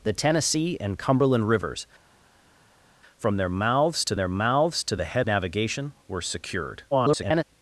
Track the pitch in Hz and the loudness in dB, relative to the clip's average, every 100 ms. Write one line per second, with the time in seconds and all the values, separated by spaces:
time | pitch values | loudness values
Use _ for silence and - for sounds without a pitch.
0 | 107 101 147 160 - 151 165 - 101 95 | -2 0 2 2 2 0 -2 -4 -4 -4
1 | - 131 139 123 107 110 85 - - - | 2 4 4 4 4 2 0 -8 -14 -20
2 | _ _ _ _ _ _ _ _ _ _ | _ _ _ _ _ _ _ _ _ _
3 | - _ 113 101 92 92 110 131 156 165 | -20 _ -2 0 0 0 2 2 2 0
4 | - 98 92 95 113 135 165 - - 95 | -2 -2 0 0 2 2 2 0 -4 -4
5 | 80 123 117 101 90 98 110 - 143 - | -2 -2 0 0 0 -2 -2 -4 -8 -12
6 | - 92 - - - 95 69 - - 135 | -8 -8 -6 -8 -6 -6 -6 -12 -2 2
7 | 120 151 98 165 - _ | 2 2 2 0 -2 _